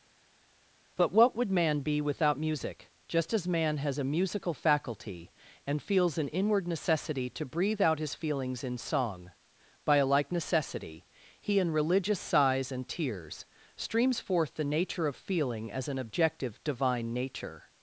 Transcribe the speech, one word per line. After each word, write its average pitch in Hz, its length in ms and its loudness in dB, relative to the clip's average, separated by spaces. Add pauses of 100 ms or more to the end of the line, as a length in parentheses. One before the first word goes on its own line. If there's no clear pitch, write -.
(1000)
But 165 140 2
what 226 240 6
would 214 160 0
man 165 300 4
be 147 180 0
without 147 400 0
music? 151 500 -4 (160)
Just 165 260 0
as 180 140 0
man 160 300 0
has 143 240 -2
a 135 40 0
musical 175 480 0
faculty 110 800 -2 (340)
and 143 160 -2
feels 180 380 2
an 143 100 0
inward 196 380 0
necessity 151 640 -2
to 151 160 -6
breathe 190 340 -2
out 160 200 2
his 151 160 -4
feelings 135 480 -4
in 123 140 -4
song; 101 520 -2 (540)
by 147 140 4
a 143 60 4
like 139 280 2
necessity, 110 760 -2 (340)
he 202 200 2
in 175 100 2
religious 175 480 2
sighs 135 540 2
and 127 160 -6
tears, 98 580 -6 (300)
streams 247 420 0
forth 170 360 0
the 151 100 -2
nature 160 420 0
of 143 80 -2
feeling 123 560 -2
as 127 160 -4
an 135 140 -2
objective, 127 640 0
divine 120 500 0
nature. 107 560 -6 (120)